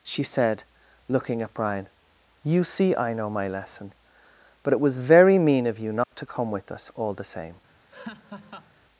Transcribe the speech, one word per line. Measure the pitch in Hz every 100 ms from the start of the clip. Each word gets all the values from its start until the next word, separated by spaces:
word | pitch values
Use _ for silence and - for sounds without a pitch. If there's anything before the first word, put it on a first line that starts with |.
she | - -
said, | 139 - 117 107 - _ _ _ -
looking | 127 - 117
at | 110
Brian. | - 107 98 98 _ _ _ _ _
'You | 147 175
see | 175 - 190
I | - 117
know | 113 107
my | 107 98
lesson; | 95 98 - 98 _ _ _ _ _ _ _
but | 143
it | 127
was | 143 127
very | 127 165 190 196
mean | 156 135 120
of | 107
you | 110
not | 110 123
to | -
come | - - 117
with | 104 -
us, | - -
all | - 107
the | 98
same.' | 95 - 82 87 _ _ _ - 220 214 - 202 - 190 _ _ _